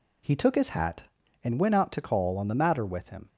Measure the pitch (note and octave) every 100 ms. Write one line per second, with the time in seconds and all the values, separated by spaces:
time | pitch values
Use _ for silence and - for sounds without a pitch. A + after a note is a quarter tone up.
0 | _ _ - C#3+ C4+ C#4 C4 - - -
1 | - _ _ _ A#2+ A#2+ G#3+ G3+ - -
2 | - G#2+ F2+ F#2+ G2+ A#2+ E3 C#3+ G2+ F2+
3 | - F#2 -